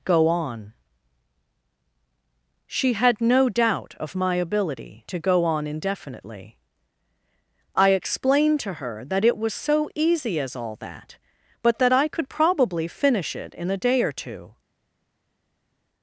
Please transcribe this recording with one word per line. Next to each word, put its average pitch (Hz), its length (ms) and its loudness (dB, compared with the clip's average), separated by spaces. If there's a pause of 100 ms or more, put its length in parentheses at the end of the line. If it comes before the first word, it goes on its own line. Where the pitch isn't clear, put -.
Go 160 220 4
on." 123 460 -2 (1900)
She - 280 0
had 233 260 2
no 247 300 4
doubt 214 500 0
of - 160 -6
my 185 200 0
ability 170 720 -4
to 180 120 -6
go 180 240 2
on 156 240 0
indefinitely! 135 920 -8 (1160)
I 196 140 6
explained 277 720 2
to 196 120 -6
her 117 320 -8
that 190 200 0
it 233 120 4
was 220 160 -4
so 302 420 0
easy 302 440 0
as 135 160 -4
all 117 220 -6
that, - 400 -14 (440)
but 233 180 2
that 247 140 4
I 277 140 2
could 302 220 -4
probably 262 580 0
finish 240 480 0
it 87 180 -8
in 170 160 -6
a 196 80 -2
day 247 240 0
or 170 100 0
two. 101 440 -12 (1500)